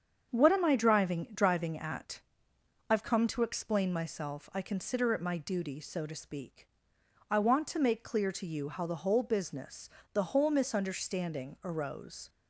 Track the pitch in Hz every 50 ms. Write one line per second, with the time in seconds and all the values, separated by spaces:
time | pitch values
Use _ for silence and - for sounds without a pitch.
0 | _ _ _ _ _ _ - 226 269 320 381 381 359 320 285 214 226 233 214 208
1 | 190 175 180 165 170 - 220 - 208 185 180 170 165 160 160 - - 156 151 -
2 | - - - - _ _ _ _ _ _ _ _ _ _ _ _ _ _ 220 208
3 | - - 240 220 233 226 - 247 233 226 - - - - 214 202 190 185 180 165
4 | 165 156 - - 156 147 143 147 - - - 196 185 - 208 185 - - - 240
5 | 247 233 220 202 180 180 175 170 143 - 190 180 165 147 131 151 - - - 175
6 | 156 151 156 - - _ 151 143 127 - _ - - _ _ _ _ _ _ _
7 | _ _ _ _ _ _ 208 214 208 226 254 294 311 - - 330 277 247 226 226
8 | _ - - 214 202 190 185 - 196 170 160 147 143 147 - - 175 165 170 147
9 | - 190 202 247 233 - 233 202 175 - - 135 - - - - - - - -
10 | - _ _ 208 185 - - 277 294 311 302 285 254 - - 208 196 190 185 -
11 | - - - 180 180 170 156 143 127 135 151 _ - 185 165 160 147 135 - -
12 | - - - - - - _ _ _